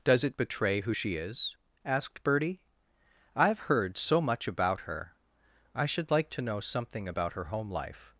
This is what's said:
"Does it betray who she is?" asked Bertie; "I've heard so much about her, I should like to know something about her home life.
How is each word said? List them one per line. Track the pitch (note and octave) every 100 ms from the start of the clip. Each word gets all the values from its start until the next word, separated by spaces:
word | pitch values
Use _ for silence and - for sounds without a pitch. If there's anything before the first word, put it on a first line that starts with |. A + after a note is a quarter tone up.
"Does | - B2+
it | C#3+
betray | - B2 - G#2 G2+
who | G2+
she | A2 G#2+ D#2+
is?" | F2 A#2+ - - _ _
asked | C#3+ C3+ - -
Bertie; | - C#3+ D#3 F#3 _ _ _ _ _ _ _
"I've | - F#3 A3
heard | - C3 F#2+ -
so | - D#3+
much | D3 A#2 -
about | F2+ F#2 F#2+
her, | - D#2 D#2+ _ _ _ _ _ _
I | - D3
should | - D#3+
like | D#3 D#3+
to | -
know | A#2+ G#2
something | - B2 A#2 A2+ F#2+
about | F2+ E2+
her | -
home | D#2+ A2 G#2+
life. | E2+ C#2 - -